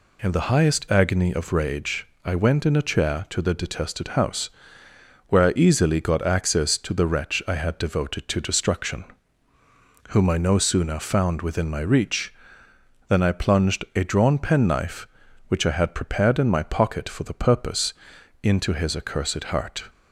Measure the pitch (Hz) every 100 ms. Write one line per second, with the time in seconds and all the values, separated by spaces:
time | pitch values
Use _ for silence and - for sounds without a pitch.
0 | _ _ 95 85 - 131 160 - - 101
1 | 92 92 90 82 - 85 76 71 69 -
2 | - _ - 90 110 147 156 147 - -
3 | 78 73 92 - 87 82 90 - 80 -
4 | - - - - - _ - - - -
5 | - _ _ 95 90 - 175 156 82 80
6 | 80 80 87 90 - 87 73 - - 92
7 | 85 80 - - - 80 82 - 80 82
8 | 71 - - 90 - - - 85 - -
9 | - - _ _ _ _ _ _ _ _
10 | - 110 92 82 90 98 - 95 80 78
11 | - 104 92 80 82 85 80 73 80 131
12 | 104 - - _ - - - _ _ _
13 | _ 95 90 87 - 98 95 - - -
14 | 92 101 120 143 - 151 104 65 82 -
15 | - _ - - - 90 85 73 85 -
16 | - - 104 127 131 80 80 - 110 87
17 | - - - - - 120 - - - -
18 | - - _ _ 107 98 - 78 80 76
19 | - 78 73 78 - 71 - - - _
20 | _